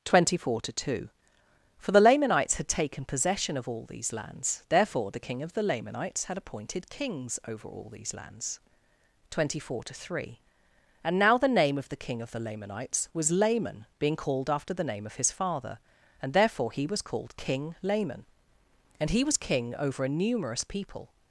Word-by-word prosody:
Twenty 180 -1 +6
four 120 -7 -2
to - - -6
two - - -3 0.7
For - - -4
the 205 - +11
Lamanites 260 +5 +7
had - - -6
taken 145 -4 -1
possession 170 +5 +1
of 130 -2 -5
all 115 -2 -6
these - - -4
lands; - - -3
therefore, 100 - +3
the 120 - -7
king 125 +3 -7
of 165 +3 -9
the 220 - -1
Lamanites 190 -3 -2
had 185 - -6
appointed 155 - -9
kings 140 - -5
over 110 -2 -9
all - - -13
these - - -7
lands. - - -7 0.7
Twenty - - -1
four - - -7
to - - -10
three - - -7 0.6
And 170 +3 +1
now 215 +4 +9
the 280 - +4
name 145 - +5
of 135 - -6
the - - -6
king 125 -4 -7
of 115 -1 -11
the 115 - -7
Lamanites 110 +2 -3
was 160 -1 +3
Laman, 205 - +2
being 150 +1 +2
called 135 -2 -2
after 145 +5 -1
the 185 0 -2
name 105 -9 -5
of 105 - -12
his 130 -3 +4
father; 165 -11 -4 0.4
and 135 +1 -6
therefore 195 - +4
he 140 +1 -3
was 210 +2 -2
called - - -7
king 150 +3 -4
Laman. 205 +2 -1 0.7
And 155 0 0
he 230 +7 +4
was 300 +1 +4
king 120 -1 -1
over 135 -2 -2
a 130 - 0
numerous 180 - 0
people. 200 -1 -9
150 Hz, 185 wpm, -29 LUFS, 125-195 Hz, 0.7 s, the